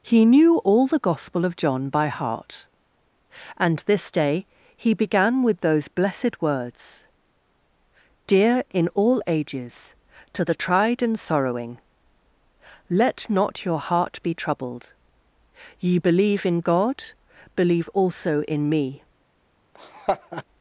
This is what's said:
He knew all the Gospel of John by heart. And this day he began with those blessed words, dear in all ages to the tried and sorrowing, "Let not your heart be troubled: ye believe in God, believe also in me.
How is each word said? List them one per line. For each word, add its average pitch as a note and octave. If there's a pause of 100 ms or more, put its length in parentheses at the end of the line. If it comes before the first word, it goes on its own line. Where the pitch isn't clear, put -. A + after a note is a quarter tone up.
He A3+
knew D#4
all A3+
the D4+
Gospel F3
of F3
John C3+
by D3
heart. - (920)
And E3
this -
day D#3 (280)
he A3+
began A3
with A3
those D#3
blessed -
words, C3+ (1160)
dear A3
in E3+
all A#3
ages C#3+ (380)
to F#3+
the E3
tried G#3+
and A3+
sorrowing, A#2+ (1120)
"Let G#3+
not -
your E3
heart -
be E3
troubled: B2 (840)
ye F3+
believe G3
in E3+
God, F#3+ (500)
believe F3
also F3
in D3
me. C#3 (1600)